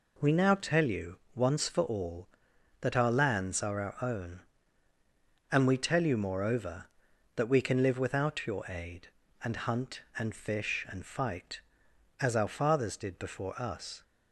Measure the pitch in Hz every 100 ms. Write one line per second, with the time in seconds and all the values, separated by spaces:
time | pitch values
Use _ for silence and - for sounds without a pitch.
0 | _ - 147 160 196 196 - 156 147 87
1 | 87 92 _ 113 127 151 - - - 104
2 | 85 85 95 _ _ _ _ _ 127 127
3 | 120 120 143 104 95 90 107 101 101 -
4 | 123 110 87 90 _ _ _ _ _ _
5 | _ _ _ _ _ 143 131 131 - 170
6 | 165 117 98 95 104 123 95 87 - _
7 | _ _ _ - 113 135 - 127 131 127
8 | 127 139 151 - - 95 - 90 85 87
9 | - _ _ _ 117 101 - 120 131 -
10 | - - 110 - - 107 - - - 95
11 | - - 123 90 _ - _ _ _ _
12 | _ _ 131 113 101 - 147 156 107 -
13 | 104 87 98 - 95 - 120 90 - -
14 | _ _ _